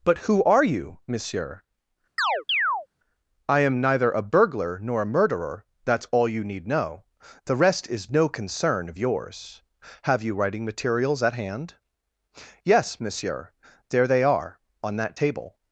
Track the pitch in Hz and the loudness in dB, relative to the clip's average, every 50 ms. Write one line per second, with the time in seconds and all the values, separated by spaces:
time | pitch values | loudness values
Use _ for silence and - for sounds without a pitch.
0 | _ 185 170 - - - 214 190 - - 202 262 302 220 135 95 71 - 85 - | _ 2 2 2 2 2 2 4 6 6 6 6 4 4 0 -2 -4 -8 -14 -16
1 | _ - 120 110 - - - 95 80 69 73 - _ _ _ _ _ _ _ _ | _ -6 -6 -6 -6 -4 -4 -4 -4 -6 -10 -16 _ _ _ _ _ _ _ _
2 | _ _ _ - - - - 605 - - - 1077 807 1077 1047 784 605 _ _ _ | _ _ _ -4 -2 -2 -2 -2 -2 -2 -2 0 0 0 -2 -4 -6 _ _ _
3 | _ _ _ _ _ _ _ _ _ - 139 143 143 139 131 123 127 135 135 127 | _ _ _ _ _ _ _ _ _ 0 2 4 4 2 2 2 2 2 2 2
4 | 123 120 - 110 104 101 151 180 226 190 135 107 87 87 90 90 101 120 120 110 | 2 2 0 0 -2 2 4 4 4 4 2 -4 -4 -4 -4 -6 -6 -4 -2 -2
5 | 104 104 117 160 208 196 120 87 85 73 76 101 _ _ _ _ _ 127 120 113 | -2 0 2 2 2 2 0 -4 -4 -6 -8 -10 _ _ _ _ _ 0 0 0
6 | - _ - 120 120 117 110 110 104 101 101 95 85 104 143 160 104 80 76 - | 0 _ 2 2 2 2 0 -4 -6 -6 -8 -8 -6 -4 -2 -2 -2 -4 -8 -12
7 | _ _ _ _ - - - - _ - 131 123 165 190 175 - - - 117 107 | _ _ _ _ -20 -20 -20 -14 _ -4 2 4 4 4 4 2 -6 -6 -8 -8
8 | 92 - 123 151 160 147 - - 107 92 - - - 165 123 95 87 85 82 92 | -6 -2 0 2 2 0 -2 -6 -8 -8 -6 -2 -2 0 0 -2 -4 -8 -6 -4
9 | 113 127 110 71 57 - - - - - - - _ _ _ _ - - - _ | -2 -2 -2 -2 -4 -10 -14 -16 -18 -18 -20 -20 _ _ _ _ -20 -20 -20 _
10 | - 147 135 113 110 113 101 98 101 98 98 107 113 110 107 - - 127 117 120 | 0 0 0 2 0 -4 -2 0 0 -2 -2 -4 -6 -6 -6 -4 -2 -2 0 0
11 | 127 139 151 131 120 117 120 120 104 95 98 120 160 175 _ _ _ _ _ _ | 0 0 0 2 0 0 0 -2 -6 -6 -6 -8 -10 -12 _ _ _ _ _ _
12 | _ _ _ _ _ _ _ - - - - _ _ 170 208 226 147 - - _ | _ _ _ _ _ _ _ -20 -20 -20 -20 _ _ 4 4 4 4 0 -10 _
13 | 113 104 - - - 95 76 65 73 - _ _ _ - _ _ _ _ - 123 | -8 -6 -6 -4 -4 -4 -4 -4 -8 -14 _ _ _ -20 _ _ _ _ 2 2
14 | 127 127 131 127 127 143 135 85 76 87 - _ _ _ _ _ - 107 104 107 | 4 4 4 4 4 4 2 0 -2 -6 -14 _ _ _ _ _ -6 -4 -4 -2
15 | 110 104 - - 147 147 120 - - - _ _ _ _ | -4 -6 -2 -2 -2 -2 -2 -4 -12 -14 _ _ _ _